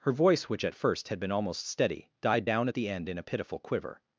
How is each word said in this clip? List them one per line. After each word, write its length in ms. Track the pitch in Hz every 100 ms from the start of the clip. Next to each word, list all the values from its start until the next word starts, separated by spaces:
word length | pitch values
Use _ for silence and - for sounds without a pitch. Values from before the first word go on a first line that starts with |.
Her 100 | 143
voice, 380 | 131 180 160 -
which 160 | 107
at 80 | 95
first 360 | - 127 90 -
had 100 | 98
been 120 | 95
almost 360 | 101 101 85 -
steady, 420 | - 117 80 - _
died 260 | 117 120
down 240 | 104 110 123
at 80 |
the 120 | 123 104
end 220 | 95 85
in 80 | 87
a 60 |
pitiful 380 | - 117 - -
quiver. 420 | - 113 76 - _